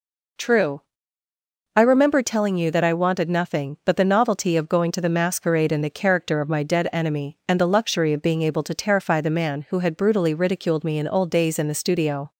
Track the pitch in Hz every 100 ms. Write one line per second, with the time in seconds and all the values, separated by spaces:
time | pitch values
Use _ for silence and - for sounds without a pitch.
0 | _ _ _ - - 233 160 139 _ _
1 | _ _ _ _ _ _ _ 214 233 262
2 | 285 285 247 220 208 180 165 170 170 165
3 | 180 185 165 175 175 156 139 147 - 175
4 | 190 202 240 196 185 165 156 175 170 180
5 | 170 170 170 - 175 165 156 151 151 -
6 | 196 180 - 151 147 156 147 170 170 165
7 | 160 147 143 - - 180 175 202 - -
8 | 160 147 170 160 156 156 151 165 214 202
9 | - 156 156 160 165 143 - 185 175 160
10 | 196 214 165 156 180 185 175 160 160 151
11 | 147 190 175 170 165 160 151 147 - 175
12 | 151 143 143